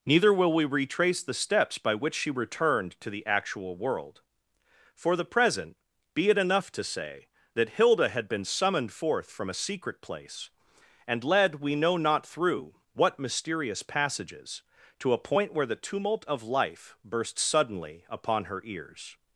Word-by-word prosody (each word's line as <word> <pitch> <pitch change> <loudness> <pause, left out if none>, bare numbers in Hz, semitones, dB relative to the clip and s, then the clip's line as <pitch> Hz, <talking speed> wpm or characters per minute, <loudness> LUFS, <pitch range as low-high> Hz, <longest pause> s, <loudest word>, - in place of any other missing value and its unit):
Neither 170 +9 +7
will 185 -3 +4
we 160 -1 +3
retrace 150 +6 +1
the 175 - -6
steps 210 - +2
by 110 - +1
which 150 +9 -3
she 150 - -1
returned 125 - -1
to - - -8
the 105 0 -9
actual 100 -2 -2
world. - - -5 0.7
For 175 +2 +1
the 175 -1 -3
present, 240 0 +2 0.4
be 300 -9 +2
it 210 -1 +6
enough 190 -1 +2
to - - -5
say - - -7 0.3
that - - +1
Hilda 470 -2 +6
had 115 -5 -4
been 100 - -3
summoned 160 - +1
forth - - -2
from - - -8
a 90 - -6
secret 195 - -5
place, - - -11 0.6
and 120 0 -2
led 190 +2 +5
we 145 0 -2
know 165 +4 +3
not 150 -2 +2
through 160 - -2 0.2
what - - +2
mysterious 155 +4 -3
passages, 140 - -4 0.4
to - - +2
a - - +1
point 205 0 0
where 150 -2 +1
the - - -3
tumult 205 +2 -4
of 145 -6 -4
life 130 +5 -2
burst 115 -1 -5
suddenly 90 - 0
upon 110 -2 -2
her 95 -1 -7
ears. - - -12
150 Hz, 165 wpm, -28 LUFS, 115-180 Hz, 0.7 s, Neither